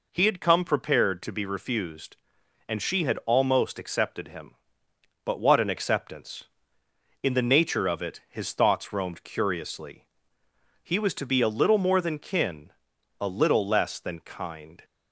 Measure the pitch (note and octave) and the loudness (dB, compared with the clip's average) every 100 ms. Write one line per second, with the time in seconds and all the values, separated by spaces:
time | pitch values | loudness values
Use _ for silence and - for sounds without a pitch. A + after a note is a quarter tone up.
0 | _ - G3+ F#3+ F3 E3+ F3 C#3 - C3 | _ 0 0 2 4 4 4 -2 2 2
1 | G#2 F2+ - F#2+ G2 G2 - A#2 F2 D#2 | 2 0 -6 -6 -4 -6 -4 -4 -4 -8
2 | - - _ _ _ _ - G#2+ - F#3+ | -16 -20 _ _ _ _ -8 -6 -2 -2
3 | D3 A#2 - B2 C3+ C3 A2 - - - | 0 -2 2 2 4 2 2 -4 -6 -2
4 | A2 - E2 D#2+ C#2+ _ _ _ _ _ | -2 -4 -12 -14 -16 _ _ _ _ _
5 | _ _ - F#2 A#2 C#3 G2+ F#2 - G#2+ | _ _ -6 0 4 4 4 -2 0 -2
6 | - D2+ - - - _ _ _ _ _ | -2 -16 -14 -16 -18 _ _ _ _ _
7 | _ _ C3+ B2+ A#2+ C#3+ E3 A2+ F#2+ E2+ | _ _ 0 0 4 4 2 0 0 -2
8 | F2 - _ - F#2+ - A2 F#2+ - G2+ | -6 -10 _ -10 -8 2 4 4 -2 -4
9 | F#2 E2+ - - G#2 F2 D#2 - D2+ - | -4 -6 -10 -2 -2 -2 -6 -10 -12 -14
10 | _ _ _ _ _ _ _ _ - F#3+ | _ _ _ _ _ _ _ _ -4 0
11 | G#3 - B2+ C3 A2+ G#2+ F3+ G#3+ F#3 F#3 | 0 -2 -2 2 2 4 4 4 4 2
12 | E3+ D#3 - F#3 A2 D2+ D#2 _ _ _ | 0 -6 -4 -2 -2 -4 -14 _ _ _
13 | _ _ G2+ F#2+ D#3 A#2+ G2 G#2 F2+ - | _ _ -6 2 4 4 4 2 0 -4
14 | - E2+ - - F2+ D#2+ D#2 E2+ _ _ | -8 -10 -12 -10 -8 -8 -16 -20 _ _
15 | _ | _